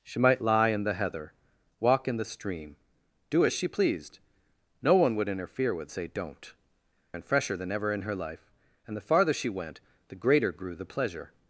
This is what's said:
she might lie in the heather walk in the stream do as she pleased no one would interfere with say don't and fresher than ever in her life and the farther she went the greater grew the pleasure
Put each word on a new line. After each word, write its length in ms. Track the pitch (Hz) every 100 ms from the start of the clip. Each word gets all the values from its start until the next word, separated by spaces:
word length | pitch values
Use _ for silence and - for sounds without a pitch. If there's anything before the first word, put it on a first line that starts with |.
she 160 | - 117
might 220 | 127 127
lie 280 | 113 110 110
in 140 | 107
the 100 | 104
heather 400 | 92 95 82 78 _ _ _ _ _
walk 280 | 117 131 -
in 100 | 117
the 80 |
stream 500 | 107 - 101 85 76 73 _ _ _ _ _
do 160 | 160
as 80 | 156
she 140 | - 185
pleased 520 | - 185 87 73 - _ _ _ _ _ _
no 140 | 135
one 200 | 185 143
would 140 | 107 101
interfere 440 | 95 90 - 127
with 140 | 87 73
say 200 | -
don't 480 | 85 - 82 65 - - _ _ _ _ _
and 120 | 87
fresher 320 | - 139 -
than 160 | 92 90
ever 220 | 104 104
in 80 | 104
her 140 | 101
life 360 | 98 80 80 _ _ _ _ -
and 80 |
the 60 | 107
farther 320 | - 165 175
she 160 | 143 123
went 300 | 95 80 73 _ _ _
the 60 |
greater 360 | 90 120 147 107
grew 240 | 78 92
the 100 | 82
pleasure 460 | 92 - 117 85 73 _